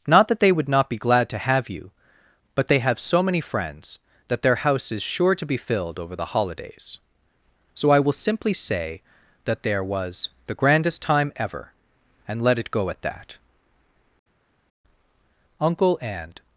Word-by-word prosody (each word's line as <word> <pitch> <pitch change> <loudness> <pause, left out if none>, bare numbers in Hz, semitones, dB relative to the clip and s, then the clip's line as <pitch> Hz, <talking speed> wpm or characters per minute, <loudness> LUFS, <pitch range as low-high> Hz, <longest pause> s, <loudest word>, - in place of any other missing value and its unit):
Not 185 +8 +8
that 230 -1 -1
they 200 -3 +6
would 155 -6 -1
not 135 0 +3
be 120 - -5
glad 120 +2 +2
to 110 - -5
have 130 +3 0
you, 95 -5 -12 0.6
but 135 -1 0
they 140 0 +4
have 120 -2 0
so 175 0 +5
many 185 -2 0
friends 80 - -7 0.3
that 120 - -3
their 125 -1 +4
house 135 -2 -1
is 105 -3 -4
sure 185 - +2
to 180 -2 -7
be 140 -4 -2
filled 90 -10 -5
over 85 +1 -10
the - - -8
holidays. - - -4 0.8
So 145 - +3
I 145 - +7
will 145 0 +2
simply 215 +3 +2
say 80 - +2 0.4
that - - -3
there 100 -3 -1
was 95 -2 -2 0.2
the - - -6
grandest 155 +4 +3
time 145 -2 +1
ever, - - -8 0.5
and 110 +3 -6
let 125 0 +3
it 115 - -8
go 100 -5 -2
at - - -9
that. - - -9 2.2
Uncle 170 +3 +2
and 85 -8 -10
130 Hz, 170 wpm, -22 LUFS, 105-155 Hz, 2.2 s, Not